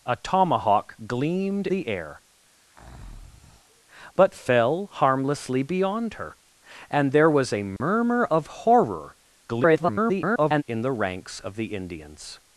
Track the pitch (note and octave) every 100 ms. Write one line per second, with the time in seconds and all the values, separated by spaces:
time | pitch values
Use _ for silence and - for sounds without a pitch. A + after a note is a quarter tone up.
0 | - A#2+ - F#3 F3+ A#2+ G#2 G2+ - -
1 | G#2+ B2 D3 F#3 G3 G3 F#3 F#3+ C3 F#2+
2 | D2+ D2 _ _ _ _ _ - - -
3 | - - - - - - _ _ _ -
4 | - - F#3+ - - B2 A#2 E3 G3+ -
5 | C#3 C3 C3+ C#3+ - B2+ C3+ F#3 F#3+ G#3+
6 | A#3 - D#2 - _ _ - - - C#3+
7 | C#3 D3 D#3+ D3 B2+ A2 G2 G2 C#3 A3
8 | A#3+ A#3+ A#3 D#3+ - - A3+ A#3+ C#3+ E2+
9 | D2+ - _ _ - A#2 E3 D#3+ E3+ G3+
10 | A3+ G3 F#3 A#3 D3+ D3+ C#3+ A2+ B2 B2
11 | G2 F#2 - - F#2+ G2 A2 G2 F2+ E2
12 | D2+ D2+ - - _